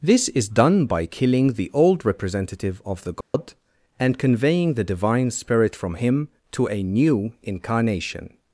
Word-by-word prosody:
This 240 +9 +5
is 125 -7 -1
done 160 - +5
by 85 -5 -1
killing 130 +7 +2
the 95 -5 -5
old 170 0 +4
representative 95 -1 -3
of 95 -1 -7
the 90 - -6
god - - -7 0.5
and 130 0 +1
conveying 145 +7 +2
the 110 -8 -3
divine 110 +7 +1
spirit 115 -2 +1
from 90 -3 -7
him 135 +5 0 0.2
to 125 -2 0
a 105 -1 -4
new 110 +2 +1
incarnation. 110 -1 -3
115 Hz, 155 wpm, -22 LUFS, 100-135 Hz, 0.5 s, This